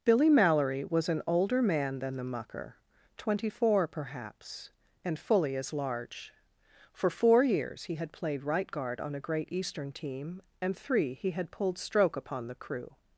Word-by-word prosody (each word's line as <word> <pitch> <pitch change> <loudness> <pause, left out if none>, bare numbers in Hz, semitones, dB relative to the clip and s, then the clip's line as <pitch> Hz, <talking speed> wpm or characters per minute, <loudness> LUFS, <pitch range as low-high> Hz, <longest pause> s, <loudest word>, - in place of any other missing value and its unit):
Billy 250 +6 +7
Mallory 150 - +5
was 165 +1 0
an 165 - 0
older 195 +9 +3
man 145 - +1
than 130 0 -5
the 125 - -5
mucker 120 -3 -8 0.4
twenty 215 0 -1
four 210 -5 +3
perhaps 135 -8 -10 0.3
and 160 -4 -2
fully 165 - +2
as 135 +2 -4
large. 130 -5 -5 0.6
For 185 - 0
four 230 +7 +7
years 245 -8 0
he 180 -5 -5
had 160 -1 -6
played 145 -5 -4
right 160 +6 -1
guard 125 -5 -5
on 145 - -5
a 140 - -5
great 155 +2 -4
eastern 170 -6 -4
team, 150 +5 -8 0.2
and 185 +1 -1
three 195 - 0
he 185 +8 -3
had 180 -1 -5
pulled 185 -3 -2
stroke 200 -6 +3
upon 125 -4 -6
the 125 - -9
crew. - - -9
160 Hz, 175 wpm, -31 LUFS, 135-190 Hz, 0.6 s, Billy